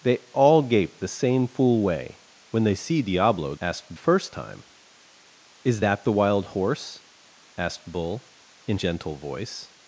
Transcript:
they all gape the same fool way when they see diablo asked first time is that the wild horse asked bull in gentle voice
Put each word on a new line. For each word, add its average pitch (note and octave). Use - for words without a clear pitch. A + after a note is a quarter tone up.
they B2+
all D3
gape A#2
the F#2
same B2+
fool B2
way D#2+
when A2+
they G#2
see D#3+
diablo F2+
asked E2+
first F3+
time -
is A2
that G2+
the A2+
wild G2+
horse -
asked E2+
bull F2
in G2+
gentle E2+
voice C#2+